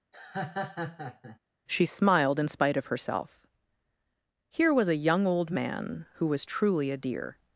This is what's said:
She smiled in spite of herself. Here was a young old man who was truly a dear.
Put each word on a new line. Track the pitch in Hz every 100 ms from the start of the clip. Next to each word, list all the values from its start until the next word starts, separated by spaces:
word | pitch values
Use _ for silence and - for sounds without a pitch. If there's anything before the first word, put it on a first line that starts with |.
| _ - - 190 151 196 180 - 165 - 139 - 113 110 _ _ -
She | -
smiled | 170 - 196 175 139 143
in | 151
spite | - 143 139
of | -
herself. | 123 - 87 - _ _ _ _ _ _ _ _ _ _ _ _
Here | - 330
was | 269 185
a |
young | 151 156 175 196
old | 175 165
man | 170 123 - - 165 160
who | - 160
was | 143
truly | - - 208 175 139
a | 139
dear. | 135 87 62 - _